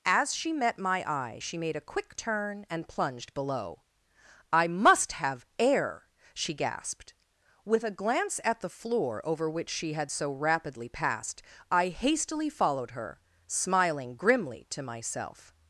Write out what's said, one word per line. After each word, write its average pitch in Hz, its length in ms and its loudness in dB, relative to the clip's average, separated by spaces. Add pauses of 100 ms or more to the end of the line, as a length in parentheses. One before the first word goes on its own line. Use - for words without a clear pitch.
As 214 280 6
she - 180 -2
met 254 280 2
my 185 300 0
eye 135 300 -4
she - 180 -8
made 160 180 -2
a - 160 -8
quick - 260 -6
turn 208 540 -4
and 165 180 -6
plunged 131 460 -4
below. 131 480 -4 (720)
"I 170 140 6
must 220 460 4
have 135 300 -2 (140)
air," 190 520 2 (260)
she - 180 -4
gasped. - 640 -4 (500)
With 220 180 4
a 208 140 -4
glance 285 460 0
at 226 160 0
the 175 100 -6
floor 170 560 -2
over 156 240 -2
which 165 220 -4
she 156 220 -4
had 151 180 -4
so 147 200 -4
rapidly 143 600 0
passed, 123 520 -2 (280)
I 180 180 4
hastily 302 640 -2
followed 139 400 0
her, 113 320 -10 (240)
smiling 160 720 0
grimly 180 520 2
to - 140 -8
myself. 117 720 -8 (160)